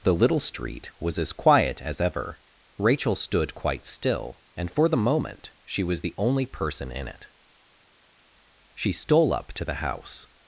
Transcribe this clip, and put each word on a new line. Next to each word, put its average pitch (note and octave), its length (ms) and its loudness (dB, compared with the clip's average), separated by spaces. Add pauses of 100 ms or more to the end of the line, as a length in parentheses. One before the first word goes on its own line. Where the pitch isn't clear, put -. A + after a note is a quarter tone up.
The F2+ 120 6
little C3+ 240 4
street A#1 500 -4 (100)
was E2+ 200 -2
as D#2+ 120 2
quiet G#2+ 480 4
as D2+ 220 -4
ever; - 380 -2 (400)
Rachel A#2 340 2
stood F2 400 0
quite - 320 -4
still, A#1+ 560 -2 (160)
and F2+ 140 -4
for D#3 180 4
the D#3 80 2
moment A#2+ 540 0 (140)
she - 180 -2
was E2+ 200 -2
the E2+ 180 -4
only C3 260 2
person C#2+ 460 -4
in B1+ 160 -6
it. - 260 -14 (1400)
She - 200 -2
stole D3+ 400 4
up - 180 -6
to - 140 -6
the D2+ 180 -6
house. - 460 -6 (180)